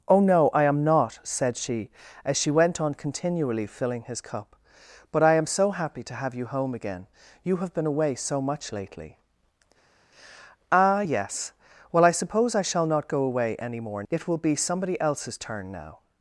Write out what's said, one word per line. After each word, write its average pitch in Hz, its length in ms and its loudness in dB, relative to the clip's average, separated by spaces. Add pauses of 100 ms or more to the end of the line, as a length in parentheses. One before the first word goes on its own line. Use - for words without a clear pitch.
"Oh, 190 120 8
no, 185 300 6
I 151 140 4
am 147 200 2
not," 151 400 2
said 123 320 -2
she, 113 360 -6 (340)
as 139 100 -2
she - 140 0
went 165 320 4
on 151 140 -2
continually 139 720 -4
filling 123 360 -4
his 120 160 -10
cup; - 360 -12 (560)
"but 156 100 2
I 160 140 6
am 160 100 2
so 196 240 0
happy 175 360 -6
to 127 100 -12
have 123 180 -6
you 123 140 -8
home 131 260 -4
again. 98 320 -8 (380)
You 185 140 -2
have 175 180 -8
been 160 100 -2
away 147 300 0
so 139 260 -4
much 139 300 -4
lately." 92 480 -12 (1500)
"Ah, 196 300 4
yes; 123 520 -4 (380)
well 170 120 6
I 175 100 8
suppose 220 420 0
I 196 80 2
shall 165 240 0
not 156 260 0
go 139 120 2
away 120 320 0
any 120 220 -8
more. 104 300 -6
It 165 160 -4
will 170 120 0
be 156 180 2
somebody 180 460 -2
else's 147 360 -4
turn 98 360 -10
now." 80 260 -14 (220)